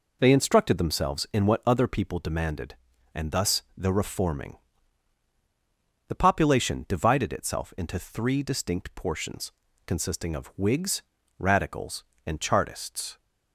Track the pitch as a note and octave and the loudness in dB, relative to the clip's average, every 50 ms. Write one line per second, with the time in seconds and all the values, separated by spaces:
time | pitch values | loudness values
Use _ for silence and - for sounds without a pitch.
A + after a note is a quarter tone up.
0 | _ _ _ _ - B2+ C3+ C3+ - - - A3 - - G#2 - F2 D#2 - - | _ _ _ _ 6 6 6 6 4 4 4 4 4 4 0 0 0 -2 0 -2
1 | D#2 C#2 C#2+ D#2+ - - - G#2+ G2 G2+ A2+ - _ - - - B2+ - - G#2+ | -2 -4 -4 -6 -8 -4 0 2 4 4 2 2 _ 2 2 4 2 0 0 -4
2 | G2 _ F2+ E2+ - F2 D#2+ E2 D#2+ D#2+ D2+ C2+ B1 - - _ _ _ _ _ | -4 _ -4 -6 -4 -4 -2 -2 -2 -2 -4 -6 -8 -12 -14 _ _ _ _ _
3 | _ _ _ - D#2 D#2 D#2+ F2+ G#2 - - - _ _ _ - F2 F#2+ F#2 G#2 | _ _ _ -6 -6 -2 0 0 0 0 0 -2 _ _ _ -2 -2 0 0 0
4 | G2 - - - F#2+ F2 D2+ C2+ - - - _ _ _ _ _ _ _ _ _ | -2 -2 -2 0 0 0 0 -4 -8 -12 -14 _ _ _ _ _ _ _ _ _
5 | _ _ _ _ _ _ _ _ _ _ _ _ _ _ _ _ _ _ _ _ | _ _ _ _ _ _ _ _ _ _ _ _ _ _ _ _ _ _ _ _
6 | _ _ - _ - F#3 F#3+ - D#3+ D3 C#3 A#2+ - - - C2 - _ G#2 D#2+ | _ _ -4 _ 4 4 6 6 4 4 4 4 2 0 -4 -6 -4 _ -2 2
7 | - A2+ C3 D3 A2 D2+ - - - - - - - - - - F2+ - - F2 | 4 2 4 2 0 -4 -6 -8 -6 -4 -4 -4 -6 -8 -8 -8 -8 -6 -6 -8
8 | - - - - A2 B2 C3+ C#3+ C#3 - C#3 - - - F2 F2 - - _ - | -8 -8 -8 -4 -2 0 0 -2 -2 -4 -4 -4 -2 -2 -4 -4 -4 -10 _ -6
9 | - F2+ D#2 - - - - - - - _ _ _ _ _ _ _ - F#2+ E2+ | -4 -4 -4 -4 -6 -10 -10 -12 -12 -14 _ _ _ _ _ _ _ -6 -4 -4
10 | - F#2+ F2+ - - E2+ D#2+ C#2+ B1+ - _ - F#2+ G#2 B2+ D#3 F#3 F#3+ - - | -2 -4 -6 -6 -6 -6 -6 -6 -8 -12 _ -2 0 0 0 0 -2 -4 -4 -6
11 | _ _ _ _ _ _ _ _ F2 F#2 G2 F#2+ D#2 - - - G1+ - - - | _ _ _ _ _ _ _ _ 2 4 4 4 2 -2 -8 -10 -8 -8 -10 -14
12 | _ _ _ _ _ F2 D#2+ D2 - - A#2 G2+ F2 - - - - - _ - | _ _ _ _ _ -6 -6 -4 0 2 2 2 2 0 -6 -12 -14 -12 _ -10
13 | - - - _ _ _ _ _ _ _ | -10 -10 -12 _ _ _ _ _ _ _